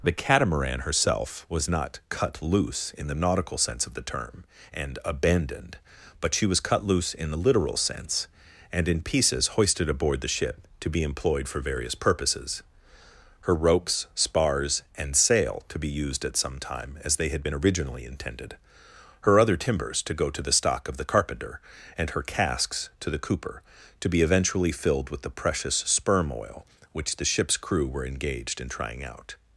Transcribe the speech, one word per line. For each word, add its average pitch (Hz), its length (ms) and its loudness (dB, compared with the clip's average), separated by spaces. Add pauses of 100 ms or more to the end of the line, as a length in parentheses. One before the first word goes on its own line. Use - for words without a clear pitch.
The 87 80 4
Catamaran 82 680 2
herself - 640 0
was 82 220 -2
not 78 300 -2 (100)
"cut - 320 -4
loose" 80 500 0
in - 160 -8
the 71 80 -4
nautical 90 420 0
sense - 280 0
of 57 80 -14
the - 80 -8
term, 62 440 -8 (280)
and 71 320 -8
abandoned, 78 720 0 (420)
but - 140 -2
she - 120 0
was 92 140 4
cut - 240 0
loose 95 300 2
in 78 180 -4
the 76 60 -2
literal 95 400 2
sense, - 500 -2 (440)
and 85 160 0
in 82 160 2
pieces - 460 2
hoisted 95 400 2
aboard 69 320 0
the 65 60 -4
ship - 400 -4 (120)
to - 100 -4
be 80 140 0
employed 71 440 0
for - 120 -6
various 64 340 -4
purposes, - 720 0 (760)
her 90 140 4
ropes, 85 600 2
spars, 71 680 0 (140)
and 69 180 -4
sail 80 540 4
to - 80 -8
be 78 100 -4
used 71 380 -4
at - 120 -4
some 67 200 -4
time 67 460 -8
as - 140 2
they 80 120 0
had 73 140 -2
been 71 140 -4
originally 71 520 0
intended 62 500 -10 (680)
her 101 180 8
other 110 180 6
timbers - 460 -2
to - 100 -4
go 78 160 0
to - 120 -6
the 69 100 -2
stock - 360 2
of 69 100 -8
the 90 60 -6
carpenter, - 560 0 (380)
and 82 140 -2
her 76 100 -2
casks - 680 -2 (100)
to - 100 -4
the 73 100 -2
cooper, - 420 -4 (380)
to - 80 -2
be 85 140 4
eventually 90 500 4
filled 69 380 0
with 69 120 -6
the - 80 -8
precious - 460 -2
sperm 90 560 2
oil 57 340 -10 (280)
which - 240 -4
the 71 80 -2
ship's - 320 2
crew 80 280 0
were 65 200 -4
engaged 65 560 -6
in 62 80 -8
trying 60 340 -6
out. - 320 -14 (200)